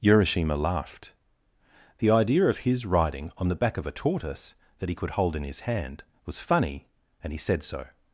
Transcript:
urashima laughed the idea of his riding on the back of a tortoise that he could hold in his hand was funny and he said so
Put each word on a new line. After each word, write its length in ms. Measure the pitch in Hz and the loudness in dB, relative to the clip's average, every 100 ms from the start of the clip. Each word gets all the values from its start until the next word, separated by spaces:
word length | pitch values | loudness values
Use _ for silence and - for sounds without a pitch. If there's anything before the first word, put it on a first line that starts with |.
urashima 560 | 104 107 92 90 80 73 | 8 6 6 2 0 2
laughed 540 | 80 87 - - - _ _ _ _ _ _ _ - _ | 0 -2 -6 -14 -20 _ _ _ _ _ _ _ -20 _
the 100 | 107 | 4
idea 380 | 113 110 151 175 | 4 4 4 2
of 120 | 104 | 2
his 260 | 123 127 | 0 -2
riding 460 | 110 90 80 67 78 - | 2 2 2 -2 -10 -2
on 120 | 90 | -2
the 60 | |
back 220 | 87 117 - | 2 0 0
of 80 | |
a 60 | 76 | -6
tortoise 640 | - 143 185 76 67 - - _ _ | -4 -2 -2 -6 -6 -8 -12 _ _
that 100 | 90 | -6
he 60 | |
could 160 | 85 85 | -4 -4
hold 260 | - 90 76 | 0 0 -2
in 80 | |
his 160 | 71 69 | -6 -6
hand 440 | - 117 67 71 - _ | -4 -4 -6 -12 -20 _
was 160 | - - | -10 -10
funny 480 | - 175 82 67 _ _ _ _ | -2 0 0 -6 _ _ _ _
and 100 | - | -10
he 40 | 76 | -4
said 240 | - 85 | -2 -2
so 260 | - 67 67 _ _ | -2 -10 -12 _ _